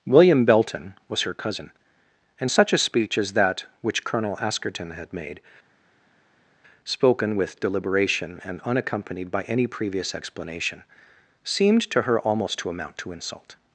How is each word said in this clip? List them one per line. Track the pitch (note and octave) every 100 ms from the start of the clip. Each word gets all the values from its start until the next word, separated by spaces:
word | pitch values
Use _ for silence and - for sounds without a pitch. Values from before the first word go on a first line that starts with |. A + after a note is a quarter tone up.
| -
William | C3+ F3+ C#3+
Belton | A#2 A2 A2 D2+ F2 - _
was | G#2
her | -
cousin, | F2 A2 F#2+ D2+ _ _ _ _ _ _ _
and | B2+
such | - G3+
a | E3+
speech | - A#2+ G#2+ -
as | G2
that | G#2 F#2+ F#2 - _
which | A#2 -
Colonel | - A#2 G#2+ F#2
Askerton | A2 - - F#2 E2+
had | E2 E2
made, | F2+ D2+ - _ - _ _ _ _ _ _ _ _ _ _ - _
spoken | - - C3 A#2+ G#2+
with | G#2 F2 -
deliberation | G#2 G2 F#2+ G2 G2 - E2+ F2
and | F#2+ F2+ A#2+
unaccompanied | B2+ A#2+ G#2+ - F#2 F2+
by | G2
any | F#2+ A#2 A#2+
previous | - G#2 F#2+ F2+
explanation, | E2 - - E2 E2+ - - _ _ - _ _ _
seemed | - - G3+ A3+ -
to | C3
her | A2+ A2+
almost | A2 G#2+ F#2+ -
to | F#2+
amount | F2 D#2+ -
to | F2+
insult. | E2+ - - - - _